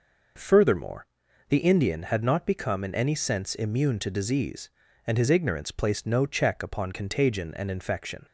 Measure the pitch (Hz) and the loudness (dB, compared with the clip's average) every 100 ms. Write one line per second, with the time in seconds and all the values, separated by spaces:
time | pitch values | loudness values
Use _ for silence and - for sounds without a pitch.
0 | _ _ _ - - 202 165 90 50 50 | _ _ _ -18 6 6 8 2 -2 -12
1 | - _ _ _ _ 143 175 190 113 80 | -16 _ _ _ _ 2 6 4 4 0
2 | 92 113 117 165 - 196 123 98 98 98 | -2 0 2 0 0 -4 -2 -4 -4 -2
3 | 131 151 - 104 95 - 107 113 143 110 | -2 -2 -2 -4 -4 -4 -2 0 0 -2
4 | 104 95 98 139 85 - - _ _ _ | -4 -4 -2 -2 -2 -8 -16 _ _ _
5 | - 113 120 180 147 78 73 - 107 104 | -2 0 4 4 2 -4 -6 -2 -2 -2
6 | 110 117 143 - 127 - 92 - 92 - | 0 0 0 0 0 0 -8 -6 -6 -6
7 | 98 - 139 101 82 - 98 92 - 95 | -6 0 0 0 -8 -6 -6 -6 -6 -6
8 | - - - | -8 -14 -16